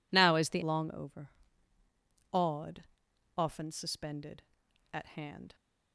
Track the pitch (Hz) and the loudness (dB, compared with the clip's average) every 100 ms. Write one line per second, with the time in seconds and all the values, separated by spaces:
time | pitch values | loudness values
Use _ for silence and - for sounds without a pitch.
0 | _ 190 180 160 156 175 165 156 160 - | _ 8 8 8 2 0 0 0 -2 -8
1 | 147 - 143 _ _ _ _ _ _ _ | -12 -12 -20 _ _ _ _ _ _ _
2 | _ _ _ 185 170 147 160 175 - _ | _ _ _ 0 2 -2 -8 -14 -20 _
3 | _ _ _ - 160 - 160 - 165 - | _ _ _ -2 -2 -2 -10 -8 -8 -8
4 | 151 147 151 151 _ _ _ _ _ 160 | -8 -8 -10 -18 _ _ _ _ _ -12
5 | - - 147 - - - _ _ _ | -10 -12 -12 -14 -18 -20 _ _ _